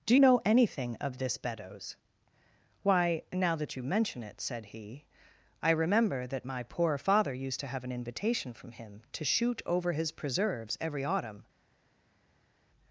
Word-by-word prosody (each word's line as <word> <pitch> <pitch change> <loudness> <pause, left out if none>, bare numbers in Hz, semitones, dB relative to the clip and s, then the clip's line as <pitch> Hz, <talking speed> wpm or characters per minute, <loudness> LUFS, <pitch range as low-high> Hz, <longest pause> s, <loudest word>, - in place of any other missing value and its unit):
Do 240 +4 +8
know 260 -3 +8
anything 200 - +3
of 135 -3 -4
this 130 -1 -1
Beddoes?' 105 -5 -8 0.9
"'Why, 175 -4 +3
now 180 -2 +1
that 150 -2 -5
you 130 - -7
mention 185 - 0
it,' 105 - -13
said 115 -4 -4
he, 110 +6 -13 0.6
'I 165 - +5
remember 165 - +2
that 130 -1 -5
my 130 -1 -5
poor 160 +5 0
father 195 0 +3
used 130 0 -4
to 140 - -5
have 130 -1 -5
an 125 - -7
invitation 125 - -2
from 120 - -15
him 110 -2 -15
to 155 - -5
shoot 235 - +2
over 175 0 +1
his 160 -1 -1
preserves 140 - -2
every 150 -4 -3
autumn. 110 -6 -3
140 Hz, 160 wpm, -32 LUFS, 120-180 Hz, 0.9 s, Do